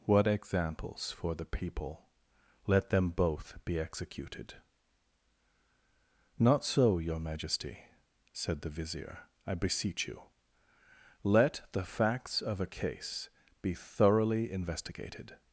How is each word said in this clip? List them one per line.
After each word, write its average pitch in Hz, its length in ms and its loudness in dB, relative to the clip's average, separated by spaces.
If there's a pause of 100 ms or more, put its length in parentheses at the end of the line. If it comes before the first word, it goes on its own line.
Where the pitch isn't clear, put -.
"What 104 220 6
examples 87 840 -2
for 82 240 -4
the 78 100 -8
people! - 640 -6 (560)
Let 98 240 4
them 92 220 4
both 85 540 -2
be 85 140 -2
executed." - 760 -10 (1800)
"Not 127 240 6
so, 117 340 4
your 80 220 -2
Majesty," 78 640 -6 (480)
said - 280 -4
the 80 80 -6
vizier, 78 580 -10 (180)
"I 98 100 -4
beseech 90 520 -2
you. - 220 -14 (960)
Let 110 500 4
the 95 100 0
facts - 580 -2
of 98 200 -4
a 90 60 -2
case - 640 -8 (320)
be 92 120 -2
thoroughly 110 760 4
investigated. 87 880 -8 (140)